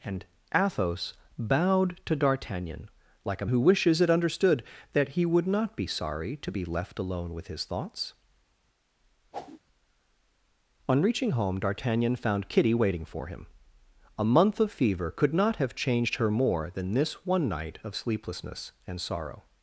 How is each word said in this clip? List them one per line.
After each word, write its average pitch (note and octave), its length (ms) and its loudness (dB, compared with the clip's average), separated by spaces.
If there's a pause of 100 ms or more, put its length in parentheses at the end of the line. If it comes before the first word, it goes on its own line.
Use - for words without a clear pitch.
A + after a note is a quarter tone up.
And F#2+ 220 -6 (280)
Athos G#2+ 600 0 (240)
bowed F3+ 680 2
to D#3+ 100 0
D'Artagnan G2 760 -2 (340)
like G2 180 -4
a G#2 100 0
who B2 140 2
wishes E3 420 4
it E3+ 100 4
understood E3+ 520 2 (300)
that C#3+ 180 2
he F3 140 0
would E3+ 220 2
not G3+ 300 -2
be F2+ 100 -2
sorry D#2+ 500 -4
to - 140 -8
be F#2+ 140 -4
left E2+ 340 -4
alone F2+ 340 -4
with E2 140 -10
his D#2 180 -8
thoughts. - 480 -6 (2750)
On C3 120 4
reaching A3+ 320 0
home G2 280 0
D'Artagnan A#2 560 0
found G2+ 320 -2
Kitty A#2+ 260 4
waiting F#2+ 300 0
for D2+ 240 -8
him. C2 180 -12 (720)
A G#2+ 60 0
month E3 340 4
of G#3+ 140 0
fever F2+ 400 0
could D3 200 2
not G3+ 240 0
have C3 200 -4
changed A#2+ 400 0
her A2 140 2
more F#2+ 400 0
than F#2 200 -4
this C#3 340 -2
one F3+ 240 0
night D#2+ 340 -6
of G#2 120 -10
sleeplessness - 800 -6 (140)
and F2+ 120 -6
sorrow. E2 460 -6 (180)